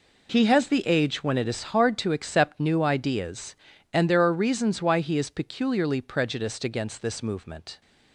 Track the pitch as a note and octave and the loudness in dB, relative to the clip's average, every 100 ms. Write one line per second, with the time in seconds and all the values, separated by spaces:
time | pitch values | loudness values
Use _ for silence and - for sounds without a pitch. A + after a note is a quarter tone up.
0 | _ _ - A#3 A3 C#4 - C#4+ - E3+ | _ _ -2 2 6 4 4 0 2 2
1 | D3 - D3 C3 A2+ A#2+ - A3 A#3+ G#3+ | 2 -2 -2 0 -2 -4 -2 2 2 2
2 | F#3 D3+ - E3+ D3+ - D3+ D#3+ D3+ C#3 | -4 -4 0 2 2 0 0 2 2 0
3 | C#3 A#2+ E2+ F2 - - - - _ E3+ | -2 -4 -6 -10 -16 -20 -20 -20 _ 0
4 | E3+ F3 E3+ E3 A3 B3 A#3 F#3 E3+ E3 | 4 4 4 2 0 0 -2 0 0 0
5 | D3+ D3+ C#3+ - D3 - C4 A#3 D#3 C3+ | 0 -2 -2 -6 -8 -4 -2 0 0 -2
6 | B2 - B2 B2 A2 - B2 A#2 G#2+ - | -2 -4 -4 -4 -6 -4 -6 -4 -6 -6
7 | A#2 - A2+ F#2+ - D#2+ - - _ _ | -8 -6 -6 -6 -10 -16 -16 -20 _ _
8 | _ | _